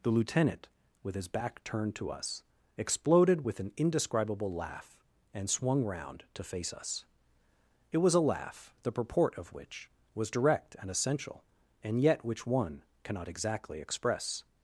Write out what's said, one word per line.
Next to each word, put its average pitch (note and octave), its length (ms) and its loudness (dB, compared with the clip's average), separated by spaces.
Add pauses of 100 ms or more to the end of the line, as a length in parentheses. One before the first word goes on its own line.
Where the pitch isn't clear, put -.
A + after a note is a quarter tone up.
The B2 60 2
lieutenant, A2+ 580 2 (360)
with G2 120 -6
his F#2+ 120 -4
back A2+ 360 -6
turned A2 320 -4
to F2+ 140 -6
us, - 340 -8 (340)
exploded F3 680 6
with A2 160 -2
an G2 160 -4
indescribable G#2+ 760 0
laugh D#2+ 500 -8 (320)
and G2 160 -6
swung C3 340 2
round D#2 400 -6 (100)
to F#2 100 -8
face F2+ 280 -6
us. - 320 -10 (880)
It D#3+ 60 2
was E3+ 160 6
a F3 60 8
laugh, - 640 -2
the A#2+ 100 0
purport B2+ 440 0
of F2+ 160 -12
which - 380 -14 (240)
was A2 160 -2
direct C#3 500 2
and F#2+ 100 -8
essential, - 540 -4 (380)
and A2+ 180 0
yet D3 240 4
which A#2 220 -4
one G#2 380 0 (200)
cannot F#2+ 240 -6
exactly E2 520 -4
express. - 640 -4 (200)